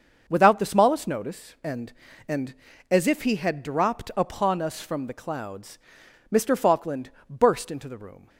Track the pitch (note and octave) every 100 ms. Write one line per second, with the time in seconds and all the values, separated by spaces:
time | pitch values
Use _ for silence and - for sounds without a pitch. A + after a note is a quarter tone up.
0 | _ _ _ E3+ G3 G#3 G3+ G3+ A3+ D4+
1 | - B2 A2 - - _ D#3 B2 A#2 -
2 | - - - D3 C3 - - - _ F#3
3 | F3+ D4+ B3 G3+ F3 D3 C3 C#3+ G3+ A#3
4 | - - F3 - G3 F3+ D#3+ - - D3+
5 | B2+ - - D3 G#2 G2 G2+ - _ -
6 | - _ _ A3 - B3+ G3 D#3+ E3 C3+
7 | B2+ _ _ C#3 A#3+ E3 - D3 C3+ A#2
8 | G2+ F#2+ F#2